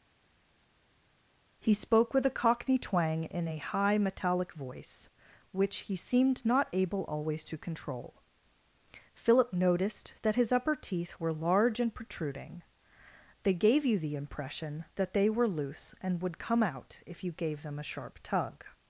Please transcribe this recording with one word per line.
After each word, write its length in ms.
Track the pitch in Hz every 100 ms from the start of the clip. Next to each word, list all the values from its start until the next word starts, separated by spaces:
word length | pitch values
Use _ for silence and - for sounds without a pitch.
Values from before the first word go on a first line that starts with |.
| _ _ _ _ _ _ _ _ _ _ _ _ _ _ _ _
He 160 | -
spoke 400 | 208 - 220 233
with 120 | 269 254
a 40 |
cockney 480 | - 240 240 - 262
twang 460 | - 180 160 160
in 240 | - 175 165
a 100 | 156
high, 400 | - 190 202 208
metallic 540 | 196 - 180 180 180
voice 560 | 156 131 143 139 - - _ - - _
which 260 | 185 196 -
he 180 | - 190
seemed 480 | - 247 262 254
not 240 | 220 254 277
able 300 | 185 185 196
always 380 | - 151 151 156
to 140 | - 156
control; 640 | - 160 - 127 - _ _ _ _ _ _ _ _ - _
Philip 400 | - - 247 247
noticed 580 | 175 180 175 196 - - -
that 160 | 214 214
his 160 | 233
upper 240 | 247 - -
teeth 420 | - 175 170 -
were 140 | 165
large 480 | 156 165 185 233 220
and 140 | 233
protruding; 680 | - 220 - 151 131 127 175 - _ _ - - - - _
they 100 | 202
gave 320 | 175 214 285 285
you 120 | 208
the 180 | 156 147
impression 680 | 143 - 139 - 156 147 - -
that 180 | 185
they 160 | 202 208
were 180 | 220 233
loose 460 | 160 139 147 - -
and 180 | 185 175
would 180 | 180 160
come 240 | - 233
out 380 | 196 135 - - -
if 180 | -
you 80 | 180
gave 300 | 160 160 147
them 160 | 151 147
a 120 | 147
sharp 280 | - 123 -
tug. 440 | - 190 120 - - -